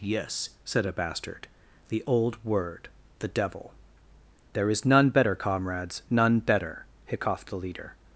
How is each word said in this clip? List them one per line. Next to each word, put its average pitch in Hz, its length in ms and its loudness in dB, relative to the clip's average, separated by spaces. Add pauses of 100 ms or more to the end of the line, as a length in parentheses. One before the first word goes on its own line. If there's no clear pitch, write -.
"Yes," 104 460 -4 (160)
said 104 220 0
a 92 40 -4
Bastard, - 560 -8 (420)
"the 110 160 -2
old 117 400 0
word, 90 440 -4 (300)
'the 107 80 -6
Devil.'" 95 460 -6 (800)
"There 104 160 0
is 107 160 0
none 135 240 8
better, 120 260 4
comrades, 92 720 -4
none 117 300 4
better," 104 460 0 (200)
hiccoughed - 440 -4
the 104 80 -6
leader. 90 400 -10 (180)